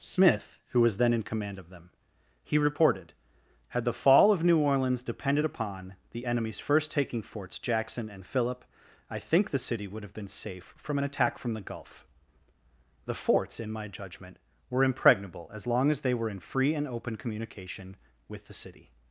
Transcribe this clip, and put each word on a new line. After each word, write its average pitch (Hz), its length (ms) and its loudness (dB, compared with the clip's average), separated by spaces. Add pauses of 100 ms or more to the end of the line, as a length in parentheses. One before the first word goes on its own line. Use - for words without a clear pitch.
Smith, - 540 2 (120)
who 123 120 2
was 113 160 4
then 120 160 2
in 113 80 0
command 101 380 -6
of 85 100 -16
them. 90 220 -18 (520)
He - 140 0
reported: 147 560 2 (540)
"Had 120 180 -2
the 117 80 0
fall 147 380 6
of 170 120 0
New 170 140 4
Orleans 135 460 2
depended 143 420 -2
upon 98 520 -6 (160)
the 123 140 -6
enemy's 117 360 -2
first 151 320 0
taking 127 320 0
Forts - 340 -10
Jackson 110 500 -2
and 98 160 -12
Philip, 123 400 -2 (460)
I 110 80 -6
think 196 320 2
the 135 80 -2
city 104 300 -4
would 101 160 -8
have 98 100 -12
been 104 140 -8
safe - 500 -10
from 143 220 -4
an 139 40 0
attack 135 360 0
from 117 140 -2
the 110 80 -4
Gulf. - 440 -12 (1000)
The 117 100 -4
forts, 120 440 0
in 107 120 -6
my 107 160 -6
judgment, 92 500 -12 (320)
were 127 140 2
impregnable 98 680 4
as 107 160 -6
long 123 240 2
as 147 120 -2
they 127 100 2
were 113 160 -2
in 98 120 -6
free 135 340 0
and 147 120 -2
open 117 300 -6
communication 104 800 -8 (320)
with 104 200 -12
the - 100 -8
city. - 320 -12 (200)